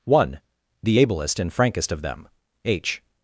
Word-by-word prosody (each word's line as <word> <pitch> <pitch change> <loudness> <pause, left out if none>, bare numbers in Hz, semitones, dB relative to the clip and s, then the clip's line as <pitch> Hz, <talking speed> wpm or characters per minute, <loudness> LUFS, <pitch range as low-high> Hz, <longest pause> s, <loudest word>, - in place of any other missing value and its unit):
One 70 +4 +4 0.4
the 110 +2 +4
ablest 80 - +3
and 85 -2 -3
frankest 125 -7 +1
of 80 - -5
them, - - -8 0.4
H. - - -1
90 Hz, 150 wpm, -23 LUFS, 75-120 Hz, 0.4 s, One